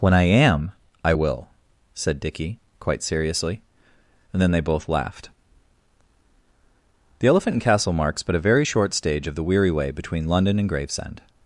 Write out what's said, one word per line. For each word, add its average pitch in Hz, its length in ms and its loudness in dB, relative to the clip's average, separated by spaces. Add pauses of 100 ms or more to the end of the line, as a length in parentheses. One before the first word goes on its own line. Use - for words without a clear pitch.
"When 92 140 4
I 90 80 6
am, 92 480 4 (320)
I 85 100 2
will," 76 380 -2 (440)
said 73 280 -4
Dickie, 80 400 -8 (180)
quite - 240 -4
seriously. 80 600 -4 (680)
And 92 100 0
then 90 100 4
they 85 100 2
both 78 260 -2
laughed. - 420 -4 (1900)
The 120 80 2
"Elephant 170 280 2
and 117 80 -2
Castle" 104 280 2
marks 78 320 -2
but 90 120 -2
a 82 120 0
very 127 160 4
short 107 320 0
stage 76 340 -2
of 73 100 -8
the 80 60 -4
weary 95 280 2
way 71 200 -2
between 80 380 -6
London 95 300 2
and 101 100 -2
Gravesend. - 540 -8 (220)